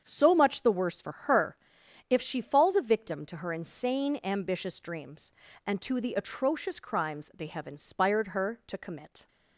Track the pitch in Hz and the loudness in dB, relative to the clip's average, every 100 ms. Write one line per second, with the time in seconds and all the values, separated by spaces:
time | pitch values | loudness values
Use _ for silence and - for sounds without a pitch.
0 | - - 294 349 277 - 240 180 180 - | -4 4 6 8 6 6 2 2 -2 -4
1 | - - - 240 156 - _ _ _ - | -8 -8 2 4 4 -6 _ _ _ -20
2 | _ 247 - 254 - 277 349 381 233 214 | _ 0 0 -4 2 4 6 4 2 0
3 | - 147 151 165 175 165 165 - 247 262 | 0 -8 -8 -8 -6 -2 0 0 0 0
4 | 277 285 190 196 180 180 190 - - 165 | 0 -2 -2 -2 -2 -4 -4 -8 -8 -10
5 | 135 151 - _ - - - 202 - 254 | -10 -10 -12 _ -20 -12 -6 -4 -2 -4
6 | 240 - - - 269 320 - - - 196 | -2 -4 -6 -2 0 0 -4 -6 -4 -2
7 | 156 151 147 - 160 165 147 147 - - | -2 -6 -12 -10 -8 -8 -10 -8 -8 0
8 | 190 208 202 190 196 233 - 196 - 156 | 2 2 -2 -4 -4 -6 -10 -10 -10 -12
9 | - - - _ _ | -14 -20 -20 _ _